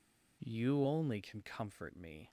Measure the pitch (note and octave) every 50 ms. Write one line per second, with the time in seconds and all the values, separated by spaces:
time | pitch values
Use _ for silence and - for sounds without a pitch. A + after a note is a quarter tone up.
0 | _ _ _ _ _ _ _ _ - B2 A2+ A2+ A#2 B2+ C#3+ C#3+ C#3 C#3 D3+ D#3+
1 | D#3+ C#3+ A2+ G2+ - - - G#2+ - - - - A2 G2+ - - F2 D2+ - D#2+
2 | F2 E2 D2+ D#2 - -